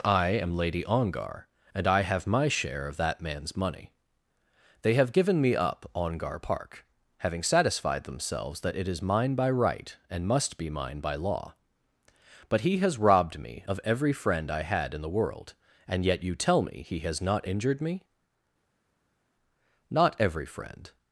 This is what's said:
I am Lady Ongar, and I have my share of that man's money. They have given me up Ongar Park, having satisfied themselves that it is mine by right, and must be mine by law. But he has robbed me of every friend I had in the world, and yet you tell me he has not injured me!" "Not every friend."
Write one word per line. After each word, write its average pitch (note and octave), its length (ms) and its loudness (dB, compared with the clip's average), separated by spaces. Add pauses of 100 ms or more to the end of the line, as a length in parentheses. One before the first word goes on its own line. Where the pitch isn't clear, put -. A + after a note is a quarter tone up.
I F#2 260 4
am F#2 280 0
Lady E2+ 280 -2
Ongar, E2 600 -2 (280)
and F#2 120 0
I F#2+ 140 6
have F#2+ 240 0
my B2+ 220 2
share C#2+ 400 -2
of D2 100 -8
that D#2+ 240 0
man's D2+ 340 -6
money. F#2+ 360 -4 (880)
They A2+ 140 2
have B2+ 160 4
given F3+ 280 4
me B2+ 160 6
up - 380 -2
Ongar D#2+ 460 -2
Park, - 480 -6 (340)
having F2+ 240 -2
satisfied F2+ 640 2
themselves C2+ 560 -8
that - 160 -2
it F#2 100 -2
is F2+ 160 -4
mine A2+ 320 2
by B2+ 160 2
right, A2+ 460 0 (120)
and F2+ 180 -4
must C3+ 300 0
be E2 120 -6
mine C#2+ 320 -6
by D2 160 -2
law. F2+ 380 -4 (920)
But A2 120 2
he F#3 180 2
has F3+ 200 0
robbed F2+ 400 6
me A#1 280 -12
of G2 180 -2
every C3 280 0
friend E2 380 -2
I D#2 120 -2
had E2 300 -2
in D2+ 80 -8
the D#2 80 -6
world, F#2+ 460 -4 (340)
and F#2 160 0
yet F2+ 180 2
you F2+ 120 -2
tell F3 260 4
me - 260 -4
he F2 140 -4
has E2 220 -4
not F#2+ 260 0
injured B2 320 0
me!" E3+ 240 -4 (1800)
"Not D#3 300 2
every D#2+ 260 2
friend." - 460 -14 (200)